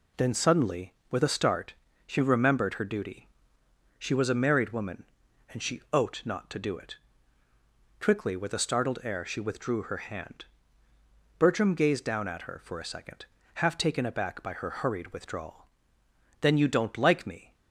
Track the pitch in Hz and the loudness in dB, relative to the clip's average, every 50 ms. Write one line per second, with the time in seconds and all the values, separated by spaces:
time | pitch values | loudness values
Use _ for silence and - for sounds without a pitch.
0 | _ _ _ - 127 127 120 - - 160 165 175 127 95 90 87 92 - _ _ | _ _ _ 0 0 0 2 4 4 6 6 6 4 2 0 -6 -10 -12 _ _
1 | _ _ - 127 151 143 - - - 127 92 85 - - - _ _ _ _ _ | _ _ 0 2 2 2 2 2 2 2 2 0 -4 -12 -18 _ _ _ _ _
2 | _ - - 147 135 135 127 117 123 135 139 127 120 117 - - 110 98 110 104 | _ -4 -2 0 2 4 4 4 6 4 4 4 0 -2 -2 -6 -6 -4 -4 -6
3 | 92 90 - - - _ _ _ _ _ _ _ _ _ _ _ _ _ _ _ | -6 -8 -12 -16 -20 _ _ _ _ _ _ _ _ _ _ _ _ _ _ _
4 | - - 143 127 135 123 127 123 127 143 151 135 113 98 120 113 104 92 87 - | -4 -2 0 2 2 2 2 2 2 2 4 2 2 0 -4 -6 -6 -6 -8 -12
5 | - _ _ _ _ _ _ _ _ _ - 117 - - 123 - _ _ - 147 | -18 _ _ _ _ _ _ _ _ _ -12 -8 -6 -6 -8 -8 _ _ 2 2
6 | 117 98 - - - 113 101 - - _ - 107 98 107 90 - - - - _ | 2 2 -2 -8 -6 -6 -6 -6 -8 _ -10 -6 -4 -4 -6 -6 -10 -18 -20 _
7 | _ _ _ _ _ _ _ _ _ _ _ _ _ _ _ _ _ _ _ _ | _ _ _ _ _ _ _ _ _ _ _ _ _ _ _ _ _ _ _ _
8 | - - 208 208 - 110 92 90 101 98 - 104 - - 120 120 127 135 123 - | 2 2 2 2 0 -4 -4 -2 -4 -6 -4 -4 -2 0 0 0 0 0 -4 -4
9 | - 117 101 90 87 - - 117 104 110 98 - - - 120 110 92 - 101 90 | -6 -6 -6 -6 -6 -6 -8 -4 -4 -6 -6 -6 -4 -2 -2 -2 -2 -6 -8 -8
10 | - - 110 95 82 - - - - _ _ _ _ _ _ _ _ _ _ _ | -8 -10 -10 -10 -10 -12 -16 -20 -20 _ _ _ _ _ _ _ _ _ _ _
11 | _ _ _ _ _ _ _ _ 160 175 175 - 214 196 175 156 156 151 147 123 | _ _ _ _ _ _ _ _ 4 4 6 4 2 2 4 4 4 2 2 2
12 | - 123 113 107 104 92 85 85 - - - - - - 92 82 80 - - 87 | -2 -2 -2 -2 -4 -4 -8 -10 -12 -14 -14 -14 -12 -10 -10 -10 -8 -10 -12 -12
13 | - - - _ - _ _ _ _ _ _ - 165 165 156 - - 160 - - | -14 -16 -18 _ -20 _ _ _ _ _ _ 0 0 0 0 0 -2 0 0 0
14 | 127 113 - - 98 90 - - - 98 87 - - 87 - - - 131 107 87 | -4 -2 -2 -4 -4 -4 -6 -10 -10 -10 -8 -6 -8 -8 -6 -4 -4 -4 -4 -4
15 | 85 - - 90 - - - 90 80 80 - - - _ _ _ _ _ _ _ | -8 -10 -14 -14 -10 -8 -8 -8 -8 -10 -16 -20 -20 _ _ _ _ _ _ _
16 | _ _ _ _ _ _ _ _ - 147 151 147 147 139 123 123 113 104 - - | _ _ _ _ _ _ _ _ 4 4 6 6 4 4 4 2 2 0 -2 4
17 | 123 160 180 - - 104 85 - - _ _ _ _ _ | 4 4 4 4 -2 -12 -12 -12 -18 _ _ _ _ _